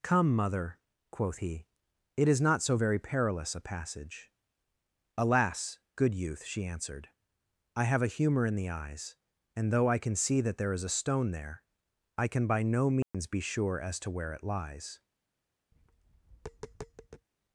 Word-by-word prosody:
"Come, 175 -7 +5
mother," 100 -5 -1 0.3
quoth - - -3
he, 80 -2 -7 0.5
"it 145 +2 +5
is 145 -2 +6
not 155 +1 +5
so 130 - +4
very 110 -3 +3
perilous 95 - -1
a 85 - -10
passage." 80 -2 -10 0.9
"Alas! 115 -5 +2 0.2
good 130 -5 +3
youth," 85 -6 -6
she 105 -3 -5
answered, 80 -5 -8 0.7
"I 120 0 +2
have 130 0 +3
a 115 - 0
humor 145 -6 +3
in 110 - 0
the 95 -3 -2
eyes, 75 -2 -8 0.4
and 110 -1 0
though 120 +1 +5
I 120 - +4
can 115 -1 -2
see 135 +9 +3
that 115 -5 -2
there 100 -1 -1
is 95 0 -4
a 95 - -5
stone 130 +2 +1
there 75 -1 -10 0.5
I 120 +1 +1
can 120 0 0
by 110 -1 +2
no 120 +5 +3
means 115 -9 -1
be 100 +2 -3
sure 95 -2 -1
as 90 -1 -4
to 95 - -6
where 80 -3 -5
it - - -13
lies." 90 -9 -6
105 Hz, 160 wpm, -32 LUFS, 85-120 Hz, 0.9 s, is